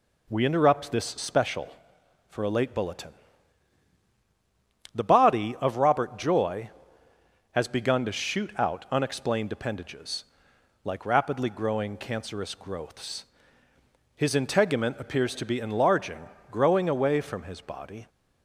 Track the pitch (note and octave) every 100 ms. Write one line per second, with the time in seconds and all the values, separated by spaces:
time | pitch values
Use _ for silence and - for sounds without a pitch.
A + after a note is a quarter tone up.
0 | _ _ _ A2 C3 E3 D3+ D3 - A#2
1 | - - - C#3 A#2 G2 - - _ _
2 | _ _ _ - G#2 A2 B2+ A2+ F2+ F2
3 | E2 - _ _ _ _ _ _ _ _
4 | _ _ _ _ _ _ _ _ - -
5 | G#2+ A3 C4 B2 G#2+ A#2+ C3 A#2 D3 D3
6 | A#2 G2+ B2 F3 F2+ F#2+ A2+ - - _
7 | _ _ _ _ _ A#2+ A#2+ B2+ A#2 B2+
8 | A2+ G2 - F#3+ G#3 - G2+ F2+ - C3
9 | C3+ - B2 A2+ G#2+ G#2 B2 G2+ F2 C2+
10 | - - - _ _ _ _ _ G2+ F#2+
11 | G2+ B2+ D3 C3 B2 G#2 A2 A2 G#2 G2+
12 | - A2+ - G#2 F#2+ - - F2+ D2+ -
13 | - - - _ _ _ _ _ _ _
14 | _ _ D3 C#3 B2+ F#3+ G#3 C3 A2+ C3
15 | A#2+ C#3 B2 - A2 B2 A2 G#2+ D3 F#3
16 | - D#2 E2 - - G#2+ C#3+ F#3+ F3+ C3
17 | C3+ D3 - G2+ E2+ F2 - C2+ C#2+ A2
18 | A#2+ _ _ _